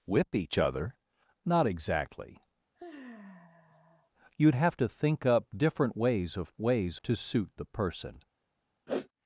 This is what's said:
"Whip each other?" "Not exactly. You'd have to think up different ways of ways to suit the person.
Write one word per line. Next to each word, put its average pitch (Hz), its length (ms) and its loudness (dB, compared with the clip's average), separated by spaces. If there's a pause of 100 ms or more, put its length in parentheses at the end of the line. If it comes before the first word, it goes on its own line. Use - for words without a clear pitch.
"Whip 101 260 0
each 95 240 -2
other?" 76 400 0 (480)
"Not 165 220 2
exactly. 82 720 -4 (2000)
You'd 151 180 6
have 156 220 2
to 120 120 2
think 151 380 -2
up 120 240 4
different 135 460 0
ways 107 400 0
of 87 240 -8
ways 107 420 0
to 117 140 0
suit 104 400 -2
the 80 80 -8
person. - 560 -6 (1040)